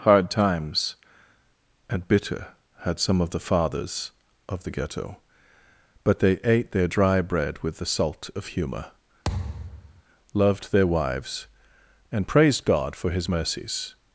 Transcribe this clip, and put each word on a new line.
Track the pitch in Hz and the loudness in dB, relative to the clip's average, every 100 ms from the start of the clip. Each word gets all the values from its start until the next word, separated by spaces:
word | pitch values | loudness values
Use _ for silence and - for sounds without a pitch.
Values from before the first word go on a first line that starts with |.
Hard | 110 101 90 | 8 6 6
times | 107 101 85 78 - - - _ _ _ _ _ _ _ _ - | 0 2 0 -4 -6 -6 -10 _ _ _ _ _ _ _ _ -6
and | 92 87 | -6 2
bitter | 101 - - - _ _ _ | 0 2 -8 -10 _ _ _
had | 90 85 | -6 -2
some | - 92 | 0 2
of | 85 | 0
the | 87 | -4
fathers | - 92 78 69 - - - _ _ _ - | 0 0 2 -2 -6 -10 -12 _ _ _ -10
of | 90 | -8
the | 90 | -6
Ghetto, | 71 62 - - - _ _ _ _ _ _ _ _ | -6 -6 -6 -10 -12 _ _ _ _ _ _ _ _
but | - 98 | 0 4
they | 95 92 | 4 4
ate | 117 117 - | 4 2 2
their | 95 | 0
dry | 90 104 95 95 | 0 4 4 2
bread | 90 87 73 76 | 0 -2 -2 -4
with | 80 - | -6 -4
the | |
salt | 90 - 82 - - | -6 -2 -2 -2 -12
of | 101 - | -12 -8
humor, | - 73 55 - _ _ _ - - - - - - - - _ _ _ | -6 -4 -6 -10 _ _ _ -6 -4 -6 -10 -14 -16 -20 -20 _ _ _
loved | 104 101 95 - | 2 2 2 0
their | 101 92 | 2 4
wives, | 85 67 65 - - - _ _ _ _ _ _ | 2 0 -4 -8 -12 -14 _ _ _ _ _ _
and | 113 92 | -4 2
praised | 147 156 123 | 4 6 4
God | - 80 67 - | 2 2 0 -4
for | - | -4
His | 92 85 | -2 -2
mercies. | 85 78 - - - - - _ | -2 -2 -6 -8 -10 -10 -16 _